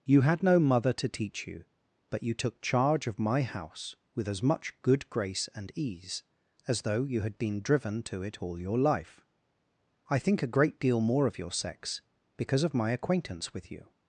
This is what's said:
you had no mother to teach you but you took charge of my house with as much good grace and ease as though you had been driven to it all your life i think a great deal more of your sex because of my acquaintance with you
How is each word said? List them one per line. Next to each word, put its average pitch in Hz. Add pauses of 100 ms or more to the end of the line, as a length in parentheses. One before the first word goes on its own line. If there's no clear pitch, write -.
you 139
had 151
no 180
mother 131
to -
teach -
you 87 (440)
but -
you 117
took -
charge 143
of 110
my 113
house - (200)
with 107
as 101
much 139
good 135
grace 98
and 98
ease 92 (440)
as 120
though 113
you 123
had 104
been 104
driven 117
to 92
it 104
all 87
your 98
life 127 (880)
i 139
think 190
a 143
great 135
deal 123
more 131
of -
your 87
sex - (360)
because 135
of 165
my 113
acquaintance 123
with -
you 82 (180)